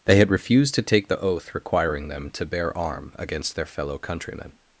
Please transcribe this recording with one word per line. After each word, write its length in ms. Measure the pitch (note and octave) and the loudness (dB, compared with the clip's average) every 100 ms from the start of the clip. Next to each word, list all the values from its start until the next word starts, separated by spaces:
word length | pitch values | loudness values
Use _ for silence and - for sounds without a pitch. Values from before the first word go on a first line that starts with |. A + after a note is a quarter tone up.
They 120 | - G2 | 6 6
had 140 | G2 | 8
refused 420 | F#2+ - B2 C#3+ | 4 4 4 4
to 60 | - | 0
take 260 | A2 G#2+ G2 | 2 2 2
the 120 | F#2 | -2
oath 340 | F#2+ F2 - | 0 -2 -4
requiring 540 | - - F2 E2 D2 D2 | -10 -2 0 0 -2 -6
them 220 | D2 C#2+ | -8 -10
to 140 | - | -8
bear 300 | D#2+ F2 E2+ - | -6 -2 -4 -4
arm 360 | E2+ - C#2+ - | -6 -6 -12 -10
against 380 | G2+ D#2 - | -8 -6 -6
their 100 | - | -6
fellow 320 | D2+ - C#2+ C#2+ | -6 -6 -6 -6
countrymen. 560 | - E2 - - - _ _ _ | -6 -8 -8 -12 -14 _ _ _